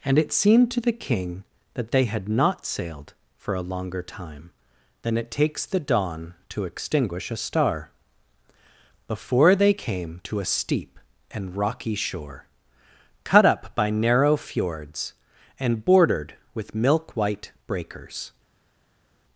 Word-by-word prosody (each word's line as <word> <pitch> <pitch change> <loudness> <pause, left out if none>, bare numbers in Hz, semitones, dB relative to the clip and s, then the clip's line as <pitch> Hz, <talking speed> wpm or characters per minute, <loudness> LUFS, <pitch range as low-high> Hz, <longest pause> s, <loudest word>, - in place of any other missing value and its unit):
And 135 +1 +2
it 155 - +3
seemed 230 +4 +6
to 240 0 -1
the 235 0 +1
King 95 - -4 0.3
that 120 -2 -5
they 130 -1 +4
had 105 -3 -4
not 135 - +1
sailed 75 -4 -6 0.2
for - - -4
a 95 - -2
longer 90 0 -5
time 85 -3 -13 0.5
than 115 -1 0
it 115 0 -5
takes 150 +5 0
the 190 - -1
dawn 95 - -2 0.2
to - - -4
extinguish 105 - -2
a 115 - -4
star - - -1 1.2
before 155 +10 +5
they 200 +1 +5
came 90 - -5
to 105 - -4
a 100 - -4
steep - - -1 0.3
and 95 -3 -7
rocky 105 +2 -2
shore, 75 -8 -5 0.8
cut - - +8
up - - +2
by 105 - +1
narrow 120 +7 +4
fjords 80 - -5 0.5
and 120 -4 -1
bordered 175 - +5 0.2
with - - -8
milk 145 +8 +1
white 105 -2 -2 0.2
breakers. - - -7
110 Hz, 135 wpm, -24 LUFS, 90-145 Hz, 1.2 s, cut